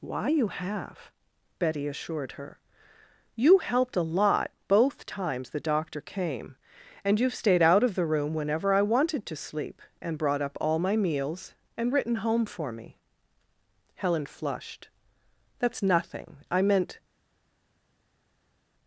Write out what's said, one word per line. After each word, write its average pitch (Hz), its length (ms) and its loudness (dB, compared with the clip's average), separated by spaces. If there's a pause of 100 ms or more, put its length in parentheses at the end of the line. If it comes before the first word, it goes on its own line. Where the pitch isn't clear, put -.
"Why 160 300 -4
you 294 180 2
have," - 640 -8 (480)
Betty 156 260 0
assured 147 460 -6
her. - 260 -14 (800)
"You 311 220 8
helped 247 400 0
a 170 40 2
lot 165 480 2 (200)
both 233 360 4
times 139 440 -4
the 151 100 -4
doctor 151 400 -2
came, 143 560 -6 (480)
and 208 160 2
you've 247 160 0
stayed 180 260 4
out 180 220 6
of 202 120 0
the 175 100 0
room 151 280 0
whenever 156 400 0
I 196 80 4
wanted 277 440 0
to 156 100 -8
sleep, - 460 -8 (180)
and 160 180 -6
brought 143 220 0
up 143 180 -4
all 156 220 0
my 190 160 2
meals, 160 580 -2 (220)
and 240 160 -2
written 233 320 0
home 226 220 2
for 143 260 -6
me." 113 240 -12 (1000)
Helen 170 300 0
flushed. - 600 -8 (720)
"That's - 240 -2
nothing. 175 680 -2
I 185 120 2
meant 196 380 2 (1900)